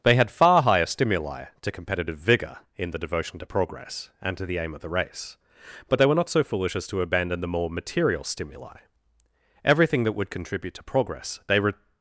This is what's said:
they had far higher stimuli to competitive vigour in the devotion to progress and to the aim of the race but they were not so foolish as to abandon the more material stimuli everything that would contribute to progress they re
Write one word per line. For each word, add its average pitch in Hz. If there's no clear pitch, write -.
they 120
had 123
far 170
higher 95
stimuli 76
to 101
competitive 87
vigour 78
in 90
the 80
devotion 85
to -
progress -
and 95
to 92
the 87
aim 80
of 71
the 80
race -
but 127
they 135
were 147
not 170
so 156
foolish 92
as 95
to 95
abandon 87
the 87
more 85
material 90
stimuli -
everything 147
that 110
would 101
contribute 92
to -
progress 90
they 101
re 101